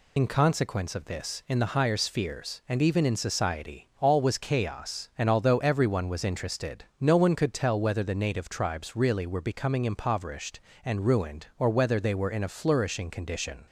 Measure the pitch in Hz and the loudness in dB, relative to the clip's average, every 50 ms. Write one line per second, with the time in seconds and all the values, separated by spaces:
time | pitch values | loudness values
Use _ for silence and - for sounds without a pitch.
0 | _ _ _ 139 131 113 - 139 143 165 160 - 135 - - 104 92 85 - 95 | _ _ _ 0 0 2 2 4 4 4 4 0 -4 -2 -2 -6 -6 -4 -6 -8
1 | - - 90 76 - - - - _ - 131 123 117 98 - 139 135 120 107 107 | -8 -6 -8 -8 -8 -10 -10 -12 _ -2 0 0 0 2 2 0 2 2 2 0
2 | - - - 123 98 80 69 - - - - - _ - 127 127 151 165 151 175 | -2 -2 -2 -2 -2 -2 -4 -8 -10 -12 -12 -12 _ -4 0 2 2 2 4 4
3 | 156 131 113 - - 110 - - 110 90 82 76 76 - 69 65 - _ _ _ | 2 2 0 0 -2 -4 -2 0 0 0 -2 -4 -8 -12 -14 -16 -18 _ _ _
4 | 139 139 151 147 127 135 117 - - - 147 131 98 80 67 69 - - - - | 2 4 4 4 2 2 0 -2 -2 -2 0 0 0 -2 -4 -10 -12 -10 -10 -12
5 | - _ _ - 117 110 113 110 101 131 123 123 135 147 143 139 131 107 95 92 | -12 _ _ 0 2 4 4 4 4 4 4 4 2 0 2 4 2 2 2 0
6 | 90 90 90 87 - 98 90 - - - - - - 78 - - - _ _ _ | -2 -2 -4 -2 -2 -2 -2 -2 -6 -8 -8 -6 -8 -8 -10 -12 -18 _ _ _
7 | 135 147 165 175 180 180 165 - 156 127 - - - 127 110 104 107 110 104 110 | 4 4 6 6 6 4 4 4 0 0 0 0 0 2 2 2 2 2 2 0
8 | 101 98 95 98 107 107 98 - - - - - 107 85 80 80 - - - 117 | 0 0 0 0 0 0 -2 -4 -6 -8 -4 -4 -2 -2 -2 -6 -10 -8 -2 2
9 | 127 127 110 98 90 85 92 92 82 113 - - - 131 135 127 123 113 104 - | 2 2 2 0 -2 -2 -4 -4 -4 -4 -6 -2 -2 -2 0 0 0 -2 -2 -2
10 | - 123 113 98 98 80 71 71 - - - - _ - - - - 127 110 98 | -2 -2 -2 -2 -2 -8 -10 -10 -10 -12 -14 -16 _ -20 -20 -10 -6 -4 -2 0
11 | 98 117 131 110 82 78 73 76 - - _ - 131 117 110 123 131 117 120 104 | 2 4 4 4 2 -2 -8 -14 -16 -18 _ 0 0 2 4 2 2 2 2 2
12 | 98 110 101 95 95 98 110 107 98 90 - - - 160 151 131 104 90 - - | 2 0 0 0 0 -2 0 -2 -4 -4 -6 -2 0 2 2 2 2 -2 -4 -6
13 | 92 85 - - 87 85 82 - - - 69 67 - _ | -8 -8 -8 -8 -6 -6 -6 -6 -6 -8 -8 -14 -18 _